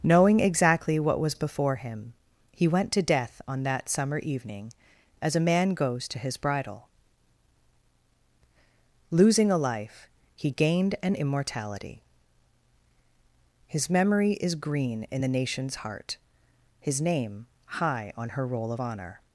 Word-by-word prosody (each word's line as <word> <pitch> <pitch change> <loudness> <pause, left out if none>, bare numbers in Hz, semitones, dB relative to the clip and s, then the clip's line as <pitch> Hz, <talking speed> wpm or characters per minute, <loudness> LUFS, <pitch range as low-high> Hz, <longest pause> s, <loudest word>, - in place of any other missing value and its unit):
Knowing 185 +5 +8
exactly 165 -4 +4
what 155 0 +1
was 155 -2 0
before 140 -2 -1
him, 120 -2 -11 0.4
he 175 - +3
went 180 +4 +1
to 200 - +3
death 135 -9 0
on 135 0 -5
that 135 -1 -2
summer 145 0 -1
evening 115 -8 -7 0.5
"as 155 +2 0
a 165 0 +2
man 180 +2 +3
goes 130 -5 -2
to - - -7
his 130 -2 -5
bridal." 140 -2 -4 2.2
Losing 210 +4 +7
a 180 - +3
life, 110 -6 -5 0.3
he 150 - -2
gained 170 +8 +2
an 185 +2 +1
immortality. 140 - -5 1.7
His 150 +1 -2
memory 205 +3 +4
is 175 -1 0
green 140 -7 -3
in 135 0 -3
the 130 -1 -1
nation's 130 +1 -2
heart, 105 -2 -8 0.6
his 145 +1 -2
name 120 -10 -2 0.2
high 135 - -3
on 115 0 -7
her 135 -1 -4
roll 115 -2 -4
of 115 - -5
honor. 110 -8 -8
140 Hz, 135 wpm, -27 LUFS, 125-170 Hz, 2.2 s, Knowing